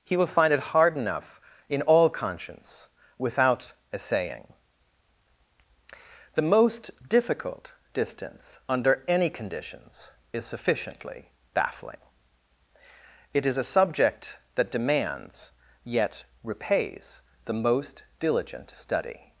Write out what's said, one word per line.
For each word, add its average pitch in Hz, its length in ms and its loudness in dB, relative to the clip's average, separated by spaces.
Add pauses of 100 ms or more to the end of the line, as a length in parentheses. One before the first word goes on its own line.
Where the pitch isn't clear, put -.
He 180 140 -2
will 180 100 2
find 160 260 4
it 139 60 2
hard 160 380 2
enough 95 420 -6 (300)
in 143 140 -2
all 165 260 6
conscience - 800 -8 (300)
without 131 560 2 (200)
essaying 90 600 -4 (1800)
the - 80 2
most 220 500 4 (160)
difficult - 680 0 (180)
Distance - 760 -6
under 131 400 2
any 175 200 2
conditions - 840 -12 (180)
is 117 140 -6
sufficiently - 840 -6 (260)
baffling. - 460 -2 (1300)
It 139 120 0
is 131 120 2
a 127 80 -2
subject 156 720 2 (180)
that - 160 2
demands, 117 800 -2 (320)
yet 117 400 -2 (180)
repays, - 800 -4 (220)
the - 100 -6
most 120 500 0 (140)
diligent 120 540 -2
study. - 560 -6 (120)